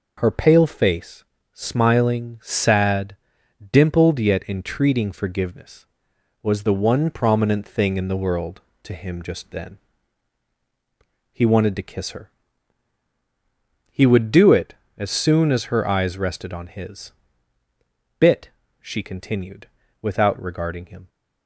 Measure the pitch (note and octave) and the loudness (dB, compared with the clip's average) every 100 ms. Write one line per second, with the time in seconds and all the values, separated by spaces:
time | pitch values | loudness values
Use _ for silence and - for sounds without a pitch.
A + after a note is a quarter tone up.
0 | _ - A#2 - D#3+ E3 D#3+ - G#2 E2+ | _ -2 -2 2 4 6 4 0 0 0
1 | - - _ _ _ - - B2 A2+ A#2+ | -8 -20 _ _ _ -16 -8 0 2 2
2 | A#2+ A#2+ A#2+ A#2 - - - G#2 G2+ G2 | 2 -2 -8 -16 -10 -2 2 4 2 0
3 | G2 - _ _ _ _ G2+ C3 D#3 E3 | -6 -16 _ _ _ _ 0 2 4 4
4 | E3 C#3+ G#2 F#2+ - G2 - - C#3+ B2 | 4 4 0 0 -2 -10 -8 -2 0 0
5 | G#2 - G2 F#2 F#2 - - - _ _ | -4 -6 -6 -4 -6 -8 -20 -20 _ _
6 | _ _ _ _ G#2 G#2 G#2+ G2 G#2+ C3 | _ _ _ _ -2 0 0 0 2 2
7 | D#3+ - A#2 A2 G#2+ G#2 - - G2 F#2+ | -2 0 0 2 2 -2 -4 -2 0 -2
8 | F#2+ F#2+ F#2+ F2 E2 F#2 _ _ - F2+ | -4 -4 -2 -4 -6 -12 _ _ -16 -12
9 | F#2 F2 E2+ F2 - F2 E2+ G2 _ _ | -10 -10 -10 -12 -12 -12 -12 -18 _ _
10 | _ _ _ _ _ _ _ _ _ _ | _ _ _ _ _ _ _ _ _ _
11 | _ _ _ _ A#2 A2 G#2+ F#2+ - - | _ _ _ _ 2 4 2 -4 -10 -12
12 | - - - _ _ _ _ _ _ _ | -12 -14 -20 _ _ _ _ _ _ _
13 | _ _ _ _ _ _ _ _ _ - | _ _ _ _ _ _ _ _ _ 2
14 | C3 A#2+ A2 C#3 G3+ G#2+ - - _ - | 4 4 4 4 6 4 0 -18 _ -12
15 | G#2 - - D#3+ D#3 B2 - A#2 F#2+ F#2+ | -8 -4 0 2 2 0 -2 -4 0 -2
16 | F#2+ F#2 F#2 - F#2 F2 F2 - F2+ G2+ | -2 -4 -6 -6 -12 -12 -12 -12 -14 -14
17 | - _ _ _ _ _ _ _ _ _ | -20 _ _ _ _ _ _ _ _ _
18 | _ _ E3 C#3 - _ _ _ - A2 | _ _ 2 2 -8 _ _ _ -10 -10
19 | - F#2 - G2+ F#2 G2 - _ _ _ | -8 -14 -8 -8 -8 -16 -20 _ _ _
20 | G#2+ G2 G#2 - F#2+ F2 E2+ F2 F2 F#2 | -6 0 0 0 -10 -8 -8 -8 -16 -20
21 | F#2+ _ _ _ | -20 _ _ _